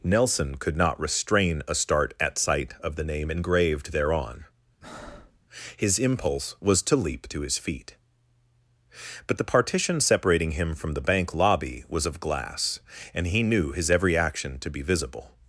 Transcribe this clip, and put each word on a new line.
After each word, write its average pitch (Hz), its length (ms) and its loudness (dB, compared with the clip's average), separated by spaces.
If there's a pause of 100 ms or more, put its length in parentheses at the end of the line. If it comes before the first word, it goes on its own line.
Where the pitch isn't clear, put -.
Nelson 87 520 2
could 73 200 -2
not 85 240 2
restrain 82 680 2
a 73 80 -2
start 73 440 2
at - 200 -2
sight 73 420 0
of 80 140 -4
the 80 80 -4
name 76 260 -4
engraved 85 640 2
thereon; 73 540 0 (1300)
his 101 240 0
impulse 123 600 0
was 98 220 4
to - 140 4
leap 82 320 -2
to 73 140 -6
his 69 140 -4
feet. - 380 -8 (1300)
But - 100 0
the - 60 0
partition 165 560 2
separating 85 520 2
him 80 220 -2
from 78 200 -6
the 73 60 -2
bank 92 320 2
lobby 80 560 0
was 82 180 -2
of 73 140 -6
glass, - 600 -6 (320)
and 87 160 -2
he 110 140 0
knew 107 280 2
his 80 180 -4
every 87 280 4
action 71 420 -2
to 76 120 -6
be 71 120 -8
visible. 78 540 -4 (120)